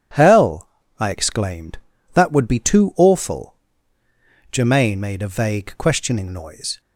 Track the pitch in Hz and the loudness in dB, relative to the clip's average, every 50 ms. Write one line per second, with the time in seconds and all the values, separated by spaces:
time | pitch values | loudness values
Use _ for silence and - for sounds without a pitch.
0 | _ _ - - 147 180 220 220 156 92 78 87 - _ _ _ _ _ _ _ | _ _ 0 4 6 6 8 6 4 2 -2 -10 -16 _ _ _ _ _ _ _
1 | 113 101 90 - - - - 113 104 95 90 82 80 82 - - _ _ _ _ | -6 -6 -4 -4 -6 -4 -2 -4 -4 -4 -6 -10 -12 -14 -16 -16 _ _ _ _
2 | _ _ - 185 180 - 147 143 123 107 127 120 _ - - 208 202 185 - - | _ _ 2 2 2 4 2 0 0 2 -2 -2 _ 2 2 2 2 2 2 4
3 | 175 190 190 - - - 85 64 52 - _ _ _ _ _ _ _ _ _ _ | 4 4 4 2 -2 -8 -8 -8 -10 -16 _ _ _ _ _ _ _ _ _ _
4 | _ _ _ _ _ _ _ _ _ _ - 127 123 120 131 139 127 110 101 95 | _ _ _ _ _ _ _ _ _ _ -4 -2 0 2 2 2 0 0 -2 -4
5 | 101 101 98 92 104 101 92 - 113 110 107 104 101 - - - - 165 139 - | -6 -6 -6 -8 -8 -8 -4 -4 -4 -2 -4 -6 -8 -10 -14 -2 -2 -2 -2 -2
6 | - - 123 104 95 92 92 90 80 78 - - - - - _ _ _ _ | -4 -4 -6 -6 -6 -10 -12 -14 -14 -16 -18 -14 -12 -12 -12 _ _ _ _